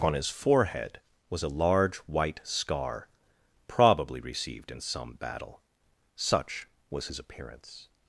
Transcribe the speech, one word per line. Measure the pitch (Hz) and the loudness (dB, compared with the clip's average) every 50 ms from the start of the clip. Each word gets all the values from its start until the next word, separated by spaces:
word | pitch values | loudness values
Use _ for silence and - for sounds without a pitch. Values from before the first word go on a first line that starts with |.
| 95 | 2
On | 80 73 | 2 2
his | 71 - | 0 -2
forehead | - - - - 135 143 135 107 87 - 60 55 - - - _ _ _ _ _ | -4 -8 -2 2 4 6 6 4 2 0 -6 -8 -8 -12 -18 _ _ _ _ _
was | _ 90 82 - | _ -6 -4 -4
a | 76 | -4
large | 71 73 82 87 92 95 95 95 - | 0 2 4 6 6 6 4 4 0
white | - - - 76 80 78 80 76 - | -8 -12 -4 0 0 0 0 -4 -8
scar, | - - - - - - - 143 131 127 117 107 - _ _ _ _ _ _ _ _ _ _ _ _ | -10 -8 -6 -6 -4 -4 -4 -4 -4 -6 -8 -10 -12 _ _ _ _ _ _ _ _ _ _ _ _
probably | - - - 123 113 101 - 71 67 65 64 | -6 6 8 8 8 8 6 2 -6 -8 -10
received | 60 64 60 - - - 58 53 - - | -10 -8 -8 -8 -8 -8 -10 -12 -12 -14
in | - - | -14 -10
some | - - - - 60 58 58 | -8 -8 -8 -8 -8 -10 -12
battle. | - 60 60 58 58 58 52 - _ _ _ _ _ _ _ _ _ _ _ _ | -10 -10 -8 -8 -8 -10 -12 -14 _ _ _ _ _ _ _ _ _ _ _ _
Such | - - - - 80 - - - - - _ _ _ _ _ | -6 0 2 2 2 0 -4 -12 -12 -12 _ _ _ _ _
was | 69 71 - | -8 -8 -6
his | - 80 | -6 -10
appearance. | - - - - - - 58 58 - - - - - - _ _ _ _ | -12 -12 -14 -14 -14 -14 -14 -14 -18 -20 -20 -20 -20 -20 _ _ _ _